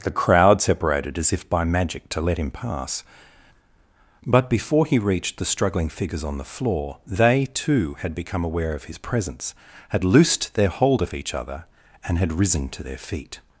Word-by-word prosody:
The - - -2
crowd 95 +4 +6
separated 75 +1 0
as 80 0 +3
if 95 0 -4
by 90 -2 0
magic 85 0 -2
to 80 - -3
let 85 +1 -1
him 75 -4 -3
pass; - - -6 1.2
but 125 +1 +4
before 150 +7 +2
he 150 -4 +2
reached 100 -5 -1
the - - -5
struggling 80 -3 0
figures 80 0 -6
on 75 -2 -6
the 70 - -12
floor, 70 -1 -4
they, 120 +4 +4
too, 130 - -1
had 85 -4 -6
become 85 +1 -5
aware 80 -1 -3
of 70 -3 -9
his - - -12
presence, - - -5 0.4
had - - -2
loosed 140 - +5
their 100 -2 +3
hold 130 +2 +2
of 85 - -6
each 70 -1 -6
other, - - -8 0.4
and 85 - -2
had 85 -2 0
risen 85 -6 +1
to - - -11
their 65 0 -10
feet. - - -10
90 Hz, 185 wpm, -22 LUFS, 80-110 Hz, 1.2 s, crowd